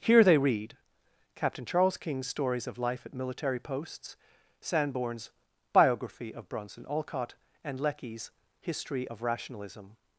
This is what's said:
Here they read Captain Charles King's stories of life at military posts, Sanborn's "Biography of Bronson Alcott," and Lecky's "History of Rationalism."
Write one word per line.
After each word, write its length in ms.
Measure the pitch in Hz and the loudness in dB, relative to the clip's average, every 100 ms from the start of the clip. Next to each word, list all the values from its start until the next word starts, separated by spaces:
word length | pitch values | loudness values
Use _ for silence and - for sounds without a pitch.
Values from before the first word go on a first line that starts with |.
Here 200 | - 233 | 8 8
they 160 | 190 151 | 10 8
read 380 | 135 107 110 - _ _ _ _ _ | 6 0 -4 -16 _ _ _ _ _
Captain 280 | - 143 - | -4 -4 -4
Charles 320 | 123 180 185 | -2 2 2
King's 300 | - 165 135 | 0 -6 -6
stories 400 | 127 - 131 123 | -6 -2 -2 -2
of 140 | 120 110 | -6 -4
life 260 | 120 127 | -4 -4
at 80 | - | -8
military 460 | 127 131 127 143 127 | -6 -6 -4 -4 -4
posts, 560 | - 139 165 - - - _ _ _ _ | -6 -8 -8 -14 -18 -20 _ _ _ _
Sanborn's 720 | - 165 147 127 123 117 - _ _ _ _ | -2 0 0 -2 -4 -6 -12 _ _ _ _
"Biography 600 | 196 151 120 123 - 113 | 6 6 4 -4 -8 -10
of 140 | 117 - | -10 -8
Bronson 380 | 117 104 - - | -8 -8 -14 -6
Alcott," 460 | 147 147 147 120 - _ _ | -6 -4 -6 -6 -10 _ _
and 160 | 151 131 | -8 -2
Lecky's 500 | 147 - 123 113 - _ _ _ | -2 -2 -10 -10 -12 _ _ _
"History 480 | - 156 - 135 127 | -8 -6 -4 -4 -4
of 160 | 107 | -2
Rationalism." 760 | 120 113 - 117 101 110 98 110 _ | -2 -2 -4 -10 -10 -12 -18 -20 _